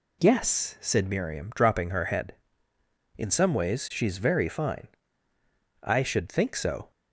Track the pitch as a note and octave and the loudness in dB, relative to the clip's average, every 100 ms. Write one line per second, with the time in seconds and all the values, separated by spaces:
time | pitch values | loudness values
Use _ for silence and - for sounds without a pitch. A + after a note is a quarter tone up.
0 | _ _ F3+ A#3+ - - - - - A2+ | _ _ 4 4 0 -2 -4 -8 -2 0
1 | F#2+ G2 E2+ D2+ F#2+ - A#2 G#2 F2 F#2 | 0 -2 -4 -6 -10 2 2 4 -2 -2
2 | E2 F#2+ - - _ _ _ _ _ _ | -2 -4 -6 -16 _ _ _ _ _ _
3 | _ - G#2 - F#3+ B2 F2 A#2 - - | _ -8 -2 2 2 2 0 -2 -4 -2
4 | A2+ F2+ A#2 F3 E2 - D3 D#2 - _ | -2 0 0 2 0 -2 -4 -4 -12 _
5 | _ _ _ _ _ _ _ _ - A#2 | _ _ _ _ _ _ _ _ 0 0
6 | C3+ G#2+ E2 - B3 - E2+ B1 - _ | 2 -2 0 0 0 0 -2 -4 -10 _
7 | _ | _